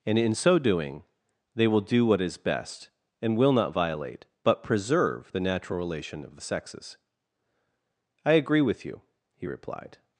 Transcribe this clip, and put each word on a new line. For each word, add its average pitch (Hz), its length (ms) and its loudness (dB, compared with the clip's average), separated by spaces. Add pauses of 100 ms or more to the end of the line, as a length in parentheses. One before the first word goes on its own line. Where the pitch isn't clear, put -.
And 110 120 2
in 113 180 2
so 175 240 2
doing 82 440 -2 (500)
they 113 140 2
will 107 140 4
do 120 240 2
what 101 160 4
is 87 160 -4
best, - 540 -6 (300)
and 113 140 0
will 131 160 4
not 104 220 2
violate, 78 520 -4 (160)
but - 220 2
preserve 104 720 -2
the 95 80 -2
natural 92 400 -2
relation 80 440 -8
of 67 120 -18
the 71 60 -20
sexes. - 540 -8 (1300)
I 151 80 4
agree 151 260 2
with 120 240 0
you, - 160 -12 (340)
he - 140 -10
replied. - 540 -12 (200)